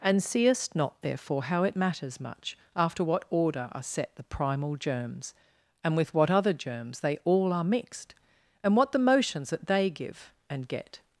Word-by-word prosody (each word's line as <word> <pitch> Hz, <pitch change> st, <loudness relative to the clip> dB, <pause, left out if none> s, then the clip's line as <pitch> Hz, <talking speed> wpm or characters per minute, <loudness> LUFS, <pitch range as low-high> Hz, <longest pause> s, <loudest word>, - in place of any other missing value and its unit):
And 195 Hz, 0 st, +4 dB
seest 245 Hz, +5 st, +3 dB
not, -, -, -1 dB
therefore, 140 Hz, -3 st, -3 dB
how 175 Hz, +6 st, +1 dB
it 195 Hz, -, +1 dB
matters 170 Hz, -9 st, -2 dB
much -, -, -9 dB, 0.2 s
After 170 Hz, +1 st, +1 dB
what 170 Hz, +2 st, 0 dB
order 155 Hz, -8 st, 0 dB
are 135 Hz, -, -9 dB
set -, -, -5 dB
the -, -, -14 dB
primal 145 Hz, +1 st, -3 dB
germs, 130 Hz, -5 st, -5 dB, 0.5 s
And 165 Hz, -1 st, +1 dB
with 160 Hz, -2 st, +1 dB
what 155 Hz, +1 st, +5 dB
other 200 Hz, +1 st, +5 dB
germs 125 Hz, -4 st, -9 dB
they 150 Hz, 0 st, -1 dB
all 185 Hz, +1 st, +4 dB
are 175 Hz, -1 st, 0 dB
mixed, 235 Hz, +7 st, -3 dB, 0.5 s
And 200 Hz, +1 st, +5 dB
what 265 Hz, +3 st, +5 dB
the 280 Hz, -, +2 dB
motions 250 Hz, -, +3 dB
that 165 Hz, -, -5 dB
they 195 Hz, 0 st, +3 dB
give 155 Hz, -, -12 dB, 0.2 s
and 135 Hz, -3 st, -7 dB
get? -, -, -9 dB
170 Hz, 180 wpm, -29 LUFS, 145-195 Hz, 0.5 s, what